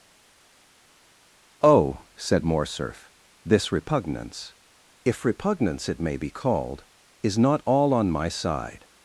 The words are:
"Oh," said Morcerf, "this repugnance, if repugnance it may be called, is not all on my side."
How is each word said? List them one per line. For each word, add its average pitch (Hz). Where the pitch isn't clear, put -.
"Oh," 92
said 87
Morcerf, 76
"this 98
repugnance, 80
if -
repugnance 113
it 80
may 76
be 71
called, 69
is 101
not 135
all 139
on 107
my 78
side." 69